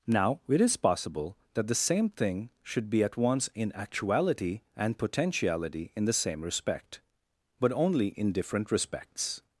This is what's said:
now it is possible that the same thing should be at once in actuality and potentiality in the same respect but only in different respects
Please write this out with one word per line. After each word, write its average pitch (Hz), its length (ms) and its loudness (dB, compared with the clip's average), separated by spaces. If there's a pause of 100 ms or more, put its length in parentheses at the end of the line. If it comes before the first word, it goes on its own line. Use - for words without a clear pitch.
now 113 400 4
it 147 140 4
is 240 160 4
possible 85 600 0 (160)
that 110 140 -2
the 117 80 0
same 208 340 2
thing 104 400 -2 (140)
should 107 260 -4
be 107 140 4
at 104 140 0
once 127 360 2
in 110 200 -2
actuality 104 880 -2 (140)
and 110 220 -2
potentiality 82 1000 -2
in 107 100 0
the 113 80 2
same 80 280 -2
respect - 600 -6 (580)
but 123 120 4
only 147 380 2
in 104 220 0
different 104 400 -2
respects - 680 -4 (180)